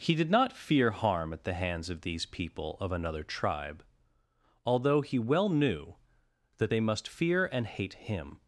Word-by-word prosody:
He 170 - +3
did 165 +1 +1
not 255 +4 +6
fear 150 - +3
harm 95 -6 0
at 80 - -10
the 95 - -2
hands 85 -2 -3
of 85 -3 -7
these 85 -1 -3
people 85 -3 -7
of 95 -1 -4
another 85 -4 -4
tribe, - - -4 0.8
although 140 +5 +4
he 140 -2 -1
well 150 - +3
knew 140 - +1 0.6
that 110 - 0
they 115 - +2
must 110 -1 0
fear 180 +2 +2
and 125 -6 -2
hate 95 -1 -6
him. 85 -10 -7
110 Hz, 175 wpm, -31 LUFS, 85-145 Hz, 0.8 s, not